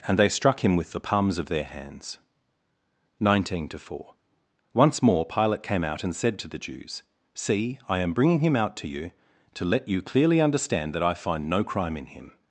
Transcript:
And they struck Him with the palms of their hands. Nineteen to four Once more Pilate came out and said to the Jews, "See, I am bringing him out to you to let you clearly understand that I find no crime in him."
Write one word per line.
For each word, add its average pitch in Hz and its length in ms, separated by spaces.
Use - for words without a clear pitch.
And 95 100
they 104 120
struck - 340
Him 95 120
with 82 160
the - 80
palms 98 380
of 80 100
their 76 160
hands. 69 540
Nineteen 98 500
to 76 100
four - 360
Once 147 280
more 90 240
Pilate 107 380
came 92 200
out 78 200
and 90 120
said 110 240
to - 80
the - 120
Jews, - 440
"See, 113 420
I 92 120
am 87 140
bringing 156 260
him 156 160
out 110 220
to - 100
you 76 240
to - 120
let 98 220
you 92 140
clearly 160 400
understand 90 540
that 85 80
I 87 100
find 80 360
no 95 140
crime 87 340
in 69 100
him." - 260